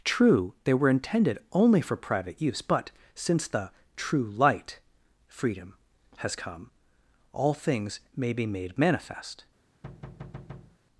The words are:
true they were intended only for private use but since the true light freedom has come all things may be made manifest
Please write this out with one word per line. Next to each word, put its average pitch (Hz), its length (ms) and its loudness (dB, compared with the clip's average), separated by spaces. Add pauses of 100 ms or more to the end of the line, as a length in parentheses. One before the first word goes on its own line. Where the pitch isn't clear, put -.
true 120 500 4 (100)
they 135 100 2
were 135 160 4
intended 135 500 2 (120)
only 202 300 6
for 120 140 -4
private - 460 -4
use 147 220 -2
but - 300 -2 (240)
since - 320 -2
the 101 240 -4 (260)
true 120 340 -2
light 113 480 2 (480)
freedom 98 480 -6 (420)
has - 180 -6
come 90 360 -12 (640)
all 143 220 0
things 107 480 -4 (120)
may 120 200 -4
be 117 120 -2
made 92 320 -6
manifest - 680 -2 (1500)